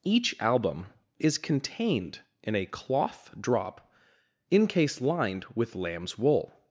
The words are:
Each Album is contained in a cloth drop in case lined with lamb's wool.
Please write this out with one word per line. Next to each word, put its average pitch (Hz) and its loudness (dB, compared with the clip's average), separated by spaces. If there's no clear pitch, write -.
Each 233 2
Album 101 0
is 156 2
contained 139 -2
in 107 -2
a 95 0
cloth - -4
drop 107 -2
in 208 6
case 165 0
lined 127 -2
with 113 -2
lamb's 87 -6
wool. 123 2